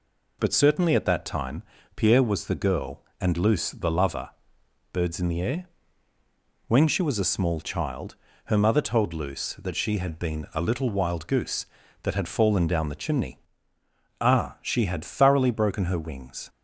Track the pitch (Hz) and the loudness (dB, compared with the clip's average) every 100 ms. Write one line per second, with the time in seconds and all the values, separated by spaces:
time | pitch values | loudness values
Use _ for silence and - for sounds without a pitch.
0 | _ _ _ _ 107 - 143 151 175 123 | _ _ _ _ -2 4 4 4 2 2
1 | - 87 - 78 65 78 - - _ - | 2 -2 -2 -6 -4 -8 -12 -20 _ 0
2 | 107 123 120 101 - 87 98 82 67 69 | 4 4 4 0 -2 -2 0 0 -4 -12
3 | _ _ 90 85 101 110 - 117 87 80 | _ _ 0 2 2 2 -2 -4 -2 2
4 | 95 65 - _ _ _ _ _ _ 90 | 0 -2 -10 _ _ _ _ _ _ -2
5 | 87 82 87 85 92 165 180 _ _ _ | -2 0 -2 -2 -2 -4 -8 _ _ _
6 | _ _ _ _ _ _ _ 117 156 - | _ _ _ _ _ _ _ 4 4 2
7 | 165 107 92 - 90 82 - 90 71 64 | 0 0 -2 0 0 0 -4 -4 -4 -6
8 | 92 - _ _ - 107 104 123 - 117 | -10 -14 _ _ -2 2 4 2 0 0
9 | 101 80 71 69 - - 92 85 - 104 | 0 -4 -6 -6 -10 -8 -8 -6 -4 -2
10 | 90 80 82 78 78 82 87 123 131 98 | -4 -4 -4 -4 -4 -4 -2 -2 -2 0
11 | 90 85 - 135 82 - - _ _ _ | -2 -4 -2 -2 -2 -8 -10 _ _ _
12 | - 101 92 - 110 101 82 82 78 73 | -4 -2 -4 2 2 4 2 0 -2 -6
13 | - 151 69 - _ _ _ _ _ _ | -4 -2 -2 -10 _ _ _ _ _ _
14 | _ _ 120 127 71 - - - 98 87 | _ _ 2 2 0 -8 -4 -2 0 -2
15 | - - 139 139 127 113 107 101 90 90 | -6 4 4 6 2 2 0 0 -2 -2
16 | 80 67 64 - - _ | -4 -10 -12 -14 -16 _